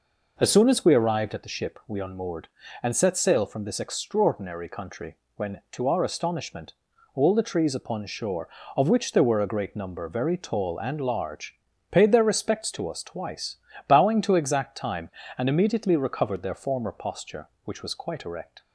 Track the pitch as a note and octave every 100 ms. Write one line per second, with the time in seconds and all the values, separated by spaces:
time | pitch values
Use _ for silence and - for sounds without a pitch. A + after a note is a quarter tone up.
0 | _ _ _ _ C3 G3 A#3+ B3+ F3 C3
1 | A2+ A2 G#2+ G#2+ - - F2 - - G2+
2 | F#2+ F#2 F#2 E2 - _ - - A#2+ A#2+
3 | F#3+ F3+ - C#3 G2+ A2+ G#2 - A2 -
4 | - G#3 F#3+ - F#2 E2+ E2+ - F#2 -
5 | E2 - _ - G#2 G2 _ - B2+ F3+
6 | C3 - E3 E3+ - E2+ D#2+ _ _ _
7 | _ - D3+ G#3+ A3 E3+ D#3 C3 - A2
8 | G2+ - A2 F2 E2 - - - C#3 A#3
9 | - G3+ B2+ G#2+ G2+ G#2+ G2 G#2 F#2+ F2+
10 | E2 A2+ C#3+ F3+ - G#2+ F#2 E2+ A2+ D3+
11 | B2+ A2 D#2 D2+ - _ _ _ _ E3+
12 | G#3+ A#3 A3 G3+ - - - - F2 -
13 | - F3 E3 E2 - - _ - - A3+
14 | G3 A3 G3+ F#3 C#3 C#3 C3 - A#2+ F2
15 | E2 - - - C3 D3+ G#3+ A3+ G3 D#3+
16 | C3+ - A2+ F#2+ F#2+ F2 - C3 G#2+ -
17 | G2+ - - D#2 - _ - - - -
18 | - E3 E2+ E2+ - - _